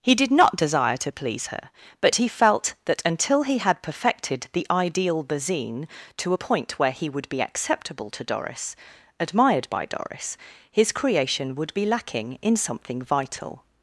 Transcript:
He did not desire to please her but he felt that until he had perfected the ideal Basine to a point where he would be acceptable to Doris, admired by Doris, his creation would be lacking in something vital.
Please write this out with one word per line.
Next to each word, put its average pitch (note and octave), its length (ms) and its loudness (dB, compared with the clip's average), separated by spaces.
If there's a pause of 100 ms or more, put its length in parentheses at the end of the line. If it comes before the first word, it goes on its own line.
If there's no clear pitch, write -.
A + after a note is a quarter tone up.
He B3+ 140 6
did B3+ 160 2
not D4 240 6
desire C#3+ 420 2
to C#3 140 -4
please A#2+ 360 -6
her - 220 -10 (320)
but - 140 6
he A#3+ 120 2
felt - 460 4 (120)
that - 200 0
until C#4 380 2
he C4+ 160 0
had F#3 240 2
perfected - 720 -4
the F3 160 -2
ideal F3+ 540 0
Basine C#3 640 -4 (300)
to F3+ 160 -2
a F3+ 60 2
point - 420 -4
where C3 140 2
he D#3 160 -6
would C#3 200 -6
be C3 120 -2
acceptable - 720 -4
to - 120 -10
Doris, - 540 -6 (420)
admired A3 500 2
by - 160 -4
Doris, - 520 -8 (340)
his A3 220 4
creation C#3 600 0
would D#3 180 -4
be G3+ 120 0
lacking C3 560 -4
in A3+ 140 4
something B2+ 480 -4
vital. - 640 -4 (180)